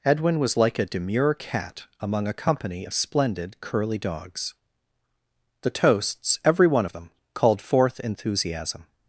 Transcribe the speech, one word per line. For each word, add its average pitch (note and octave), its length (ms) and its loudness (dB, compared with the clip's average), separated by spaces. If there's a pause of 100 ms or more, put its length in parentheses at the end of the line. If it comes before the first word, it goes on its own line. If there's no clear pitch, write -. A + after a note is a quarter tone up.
Edwin D#3 360 2
was C3 180 0
like A2+ 220 4
a G#2+ 60 2
demure G#2+ 500 0
cat - 500 -8 (140)
among G#2 280 -2
a G#2 60 -4
company F#2 520 -4
of - 80 -10
splendid G#2 680 -2
curly A2 380 -2
dogs. F2+ 560 -8 (1080)
The B2+ 100 -2
toasts, - 720 0
every F3 240 6
one B2 180 2
of F2+ 80 -4
them, E2+ 200 -16 (220)
called A2 280 2
forth C3 400 2
enthusiasm. F2+ 880 -6 (220)